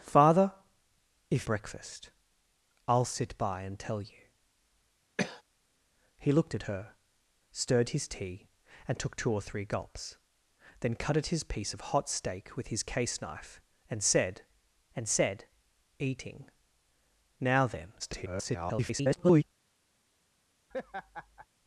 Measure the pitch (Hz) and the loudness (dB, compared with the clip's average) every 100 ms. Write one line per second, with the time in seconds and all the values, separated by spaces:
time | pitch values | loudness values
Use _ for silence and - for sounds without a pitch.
0 | - 143 151 170 190 - _ _ _ _ | 6 8 8 8 4 0 _ _ _ _
1 | _ _ _ 139 - 104 - - - - | _ _ _ -2 0 -2 -4 -14 -14 -18
2 | - _ _ _ _ _ _ _ - 123 | -20 _ _ _ _ _ _ _ 2 2
3 | 123 - 113 - 107 92 95 98 - 110 | 2 -2 -6 -2 -4 -4 -8 -8 -6 -6
4 | 101 - _ _ _ _ _ _ _ _ | -6 -16 _ _ _ _ _ _ _ _
5 | _ - - - _ _ _ _ _ _ | _ -6 -6 -8 _ _ _ _ _ _
6 | _ _ 143 143 - 107 - 98 107 _ | _ _ 2 4 2 -6 -6 -8 -10 _
7 | _ _ _ _ _ - - 123 123 147 | _ _ _ _ _ -10 2 4 4 -2
8 | - - 95 90 _ _ _ - - 127 | -4 -8 -8 -10 _ _ _ -14 -6 -4
9 | - - 123 104 - 107 101 104 - - | -4 -2 -2 -2 -4 -8 -4 -6 -6 -12
10 | - - _ _ _ _ - - 123 117 | -14 -16 _ _ _ _ -20 -4 -2 0
11 | - 151 - 165 - - 101 110 - 143 | 0 0 0 -4 -2 -6 -6 -8 -2 -2
12 | - - - 92 - - - 110 - 131 | 0 -6 -4 -6 -10 -10 -6 -6 -4 -2
13 | 120 - 95 73 - - _ _ _ 110 | -2 -4 -10 -12 -16 -20 _ _ _ -2
14 | - 151 95 92 _ _ _ _ _ - | 2 2 2 -6 _ _ _ _ _ -8
15 | 113 - 131 98 - _ _ _ _ _ | -2 2 2 0 -14 _ _ _ _ _
16 | 135 127 101 92 135 _ _ _ _ _ | -6 -6 -12 -16 -20 _ _ _ _ _
17 | _ _ _ _ 127 131 131 80 85 - | _ _ _ _ 2 4 4 0 -12 -14
18 | - - - 92 - 87 85 101 120 117 | -12 -8 -6 -6 -4 -4 -2 -2 -2 0
19 | 139 139 180 160 - _ _ _ _ _ | 0 4 8 8 6 _ _ _ _ _
20 | _ _ _ _ _ _ _ 262 - 196 | _ _ _ _ _ _ _ -12 -10 -14
21 | - 170 - - - _ | -14 -18 -18 -20 -20 _